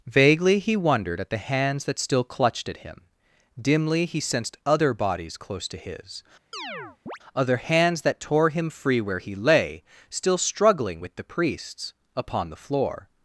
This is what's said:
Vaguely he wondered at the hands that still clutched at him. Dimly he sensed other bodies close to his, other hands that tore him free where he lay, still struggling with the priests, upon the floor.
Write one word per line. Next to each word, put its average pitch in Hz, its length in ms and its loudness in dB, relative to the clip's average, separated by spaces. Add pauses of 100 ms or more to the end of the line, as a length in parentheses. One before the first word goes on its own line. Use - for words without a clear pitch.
Vaguely 160 520 6
he 220 160 0
wondered 113 440 0
at 98 100 -6
the 113 80 -2
hands 135 480 -4
that 139 140 -4
still 127 240 2
clutched - 440 0
at 90 100 -8
him. - 240 -16 (600)
Dimly 156 440 2
he 160 140 -6
sensed - 460 -4
other 151 280 4
bodies 90 440 -2
close - 300 -10
to 90 100 -10
his, - 460 -14 (1120)
other 127 220 0
hands 165 440 0
that - 180 0
tore 156 300 2
him 160 200 -2
free 131 300 0
where 98 200 -2
he 101 160 -10
lay, 98 480 2 (260)
still - 280 0
struggling 139 640 0
with 90 180 -10
the 101 60 -12
priests, - 680 -4 (240)
upon 101 320 -4
the 80 80 -12
floor. - 540 -4 (140)